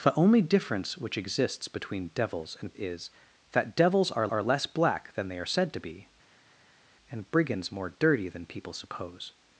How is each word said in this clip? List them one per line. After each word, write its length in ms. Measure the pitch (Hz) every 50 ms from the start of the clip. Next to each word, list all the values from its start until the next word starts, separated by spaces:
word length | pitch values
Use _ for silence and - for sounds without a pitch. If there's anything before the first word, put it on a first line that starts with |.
| -
The 120 | 143 -
only 260 | 151 170 202 233 240
difference 560 | 175 151 196 190 - - 117 95 90 - -
which 180 | - 127 107 -
exists 520 | 107 95 98 - - 131 - - - -
between 420 | - - 104 - - 104 98 90 82 _
devils 420 | - 113 104 - 85 80 - - -
and 160 | - -
is, 380 | _ - 104 90 87 85 - - _ - - _ _ _ _ _
that 260 | - 123 113 120 -
devils 340 | - 165 180 185 196 185 -
are 160 | - 117 110
are 160 | 104 113 107
less 260 | 101 117 131 139 -
black 460 | - _ 156 165 147 98 85 - - _
than 120 | - 98
they 100 | 95 92
are 80 | 90 87
said 280 | - - 180 185 156 -
to 80 | 98
be, 300 | - 82 78 90 - _ _ _ _ _ _ _ _ _ _ _ _ _ _ _ _ _ _ _ _ _
and 220 | 123 110 95 _
brigands 400 | - 165 165 131 110 95 87 -
more 240 | 101 98 92 87 85
dirty 320 | _ 151 160 151 113 95
than 180 | 90 - 87 87
people 280 | - - 101 - 92 -
suppose. 580 | - - - - - 95 87 87 92 - - _ _ _ _ _